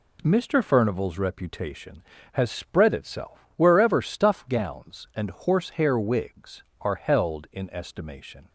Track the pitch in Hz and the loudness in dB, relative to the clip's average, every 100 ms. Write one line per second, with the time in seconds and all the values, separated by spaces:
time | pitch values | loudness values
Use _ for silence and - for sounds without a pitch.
0 | _ _ 156 220 - 277 - 131 110 92 | _ _ 2 2 2 -2 4 4 4 0
1 | 95 82 95 - 90 - 80 71 - 80 | -4 -2 -4 -4 -12 -8 -8 -8 -18 -20
2 | _ - - - 120 - - 170 214 95 | _ -20 -8 -2 -2 -4 -2 2 2 2
3 | - - - - _ - 175 175 226 160 | -8 -12 -12 -16 _ 2 4 6 4 0
4 | - - 208 196 - 120 92 - - - | -4 0 2 2 -4 -4 -4 -10 -18 -20
5 | - - 104 - - 185 - - 151 123 | -12 -8 -6 -4 0 0 -2 -2 0 0
6 | 104 120 - - - - _ _ 104 98 | 0 -2 -4 -14 -20 -20 _ _ -4 -4
7 | - 139 87 78 - 98 95 87 87 - | 0 0 0 -6 -10 -10 -8 -10 -10 -12
8 | 78 69 - 78 - | -12 -12 -16 -20 -20